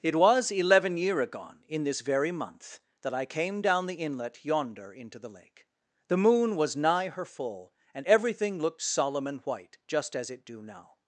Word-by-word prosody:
"It 160 0 0
was 225 +8 +6
eleven 190 -1 +5
year 190 +3 +1
agone, - - -8
in 155 0 -4
this 140 -2 -2
very 140 +3 0
month, 170 -3 -10 0.2
that 135 - -5
I 130 +1 -2
came 175 +8 -3
down 185 -2 +3
the 185 0 -6
inlet 140 -8 -7
yonder 125 -10 -3
into 120 -2 -17
the 120 - -13
lake. 90 -5 -25 0.4
The 180 - +1
moon 230 +2 +5
was 150 -4 0
nigh 165 +5 +2
her 180 -1 -8
full, 90 - -10 0.2
and 135 0 -10
everything 210 -3 +3
looked 160 +1 -3
solemn 140 0 0
and 140 -2 -8
white - - -8
just 150 -1 -3
as 125 - -5
it 125 0 -14
do 115 -2 -15
now. 105 -1 -19
155 Hz, 195 wpm, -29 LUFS, 130-185 Hz, 0.4 s, was